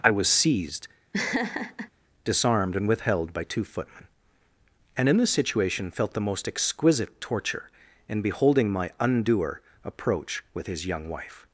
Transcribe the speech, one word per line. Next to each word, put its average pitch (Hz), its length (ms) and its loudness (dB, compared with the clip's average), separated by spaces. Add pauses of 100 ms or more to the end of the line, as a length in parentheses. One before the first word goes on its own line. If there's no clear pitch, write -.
I 113 80 6
was 101 160 2
seized, 101 600 0 (1400)
disarmed, 101 500 2
and 98 120 0
withheld 95 440 0
by 82 140 -4
two - 180 -4
footmen; - 440 -10 (920)
and 127 100 2
in 156 80 4
this 233 160 4
situation 98 600 0
felt 110 220 -2
the 104 140 -2
most 98 180 -4
exquisite - 760 0
torture - 480 -4 (400)
in 107 120 -2
beholding 120 480 4
my 92 300 -2
undoer 113 640 2 (240)
approach - 580 -4 (100)
with - 140 -8
his 85 180 -6
young 80 220 -6
wife. - 460 -12